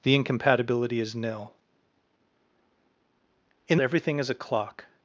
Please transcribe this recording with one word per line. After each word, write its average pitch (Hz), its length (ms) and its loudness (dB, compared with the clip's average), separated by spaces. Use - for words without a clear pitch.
The 131 120 6
incompatibility 120 840 0
is 110 160 -6
nil. 110 380 -8
In 160 140 4
everything 147 380 0
is 131 120 -2
a 127 40 -2
clock. - 500 -6